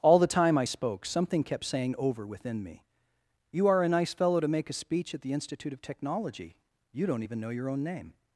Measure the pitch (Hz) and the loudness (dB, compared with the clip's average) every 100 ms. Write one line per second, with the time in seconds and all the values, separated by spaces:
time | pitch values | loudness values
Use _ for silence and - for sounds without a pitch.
0 | 156 175 175 180 170 147 127 - 123 95 | 8 8 8 4 6 4 2 -2 -4 -4
1 | - 170 180 175 135 143 - 135 127 127 | -4 -2 0 -2 -2 -6 -4 -4 -4 -2
2 | 135 117 104 101 123 110 92 80 _ _ | -4 -4 -10 -10 -6 -6 -8 -12 _ _
3 | _ _ _ _ _ 165 196 190 175 170 | _ _ _ _ _ 2 4 4 4 2
4 | 170 - 180 175 151 156 - 143 - 165 | 0 0 2 2 2 -2 -4 -10 -4 -4
5 | 165 147 131 143 - 143 151 131 - 139 | -4 -8 -6 -6 -6 -10 -10 -10 -12 -8
6 | 143 185 190 - 85 _ _ _ _ 120 | -6 -4 -6 -10 -14 _ _ _ _ -4
7 | 190 120 107 113 110 120 131 139 151 175 | -2 -2 -4 -6 -6 -6 -4 -4 -4 -6
8 | 120 _ _ | -12 _ _